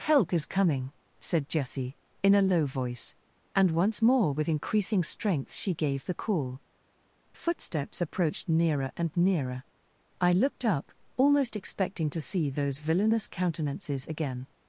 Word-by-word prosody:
"Help 275 - +4
is 160 -3 +2
coming," 145 -9 +1 0.3
said 155 -5 +1
Jessie, 135 -3 -2 0.3
in 195 0 +7
a 200 - +6
low 180 -5 +3
voice, 125 -3 -3 0.4
and 195 -1 +4
once 190 +8 +1
more 225 - +4
with 155 +3 -2
increasing 190 +5 +2
strength 165 -4 -1
she 185 -4 -2
gave 140 -3 -2
the 180 - -3
call. 135 - -2 0.7
Footsteps 175 - -3
approached 170 +1 -1
nearer 160 -5 +2
and 170 0 -2
nearer. 150 -9 +1 0.6
I 180 -1 +4
looked 255 +7 +1
up, 180 -11 0 0.3
almost 275 -4 +3
expecting 185 -5 -1
to 165 - -3
see 165 -4 +1
those 140 0 -2
villainous 205 +8 +1
countenances 155 -4 -3
again. 140 -5 -4
165 Hz, 145 wpm, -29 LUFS, 140-195 Hz, 0.7 s, in